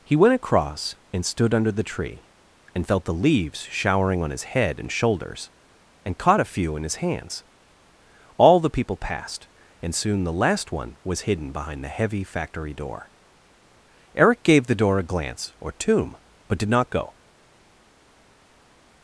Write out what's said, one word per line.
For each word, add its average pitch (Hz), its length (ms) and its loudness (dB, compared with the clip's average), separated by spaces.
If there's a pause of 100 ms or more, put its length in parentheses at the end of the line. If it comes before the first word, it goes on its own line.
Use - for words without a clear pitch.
He 147 120 2
went 202 180 6
across 80 600 -2 (180)
and 92 120 -2
stood 117 280 0
under 110 180 2
the 101 120 -4
tree, - 480 -8 (420)
and 87 140 -4
felt 98 180 0
the 90 80 -2
leaves 95 480 0
showering 95 640 0
on 76 80 -2
his 65 120 -8
head 98 360 -2
and - 120 -8
shoulders, 92 580 -2 (560)
and 95 120 -6
caught 190 240 4
a 139 60 0
few 80 320 -2
in 76 60 -6
his 78 140 -6
hands. - 460 -6 (920)
All 165 220 8
the 160 120 0
people 107 260 -2
passed, - 520 -10 (340)
and 85 120 -4
soon 104 280 0
the 82 100 -2
last 143 380 0
one 65 320 -8
was 90 180 -4
hidden 78 300 -2
behind 73 320 -8
the 71 120 -10
heavy 104 280 -2
factory 78 500 -8
door. 65 380 -10 (1040)
Eric 226 280 4
gave 143 240 6
the 120 80 0
door 98 240 4
a 95 40 -2
glance 80 580 -6
or 78 120 -8
tomb, - 440 0 (320)
but 110 100 -2
did 104 100 -2
not 123 220 2
go. - 260 -4 (1900)